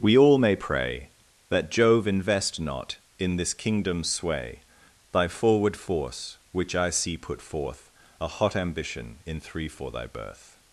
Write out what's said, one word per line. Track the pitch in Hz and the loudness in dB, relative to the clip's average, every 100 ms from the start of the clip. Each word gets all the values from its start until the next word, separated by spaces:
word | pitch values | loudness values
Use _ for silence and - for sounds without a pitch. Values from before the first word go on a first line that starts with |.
We | 107 123 | 8 8
all | 143 139 | 8 8
may | 113 | 6
pray, | 95 - 69 64 62 - _ _ _ _ | 2 0 -2 -2 -6 -12 _ _ _ _
That | 92 80 | -2 0
Jove | - 113 117 104 | 4 6 6 4
invest | 98 92 101 - - | -2 0 0 -2 -6
not | 78 65 - - _ _ | -6 -6 -10 -14 _ _
in | 92 | -2
this | 90 85 | 0 -2
kingdom's | - 113 107 92 87 80 | -4 -2 0 0 -2 -4
sway | - 85 73 60 - _ _ _ _ _ | -4 -4 -4 -6 -14 _ _ _ _ _
Thy | 95 87 | -2 -2
forward | - 113 107 104 | 2 4 4 2
force, | - - 85 65 - - - _ | -2 -4 -4 -4 -10 -16 -18 _
which | 90 87 87 | -6 -2 0
I | 87 | 0
see | 87 87 82 | -2 -4 -8
put | - 64 | -8 -10
forth | - 80 67 60 - _ _ _ | -8 -8 -8 -10 -20 _ _ _
A | 82 | -10
hot | - 104 | 0 0
ambition | 101 90 80 - - 57 57 | 0 -4 -6 -8 -10 -14 -16
in | - 78 | -10 -10
three | - 82 78 | -8 -8 -8
for | - 67 | -8 -10
thy | 60 60 | -10 -10
birth." | 58 50 - - _ _ | -12 -14 -14 -20 _ _